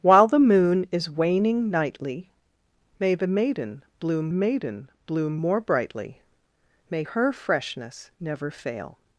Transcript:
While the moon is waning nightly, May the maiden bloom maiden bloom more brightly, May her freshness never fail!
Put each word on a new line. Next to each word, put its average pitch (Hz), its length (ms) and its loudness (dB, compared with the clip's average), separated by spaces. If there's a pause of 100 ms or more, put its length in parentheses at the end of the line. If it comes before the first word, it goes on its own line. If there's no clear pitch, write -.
While 190 240 8
the 294 120 2
moon 185 520 4
is 170 200 -4
waning 196 580 0
nightly, 151 580 -4 (720)
May 190 160 0
the 180 140 -2
maiden 185 580 -4 (140)
bloom 160 320 -2
maiden 175 600 -4 (140)
bloom 156 300 -4
more 175 260 -2
brightly, 117 580 -4 (720)
May 160 140 -4
her 233 300 -2
freshness - 800 -6 (100)
never 147 300 -8
fail! 117 480 -10 (220)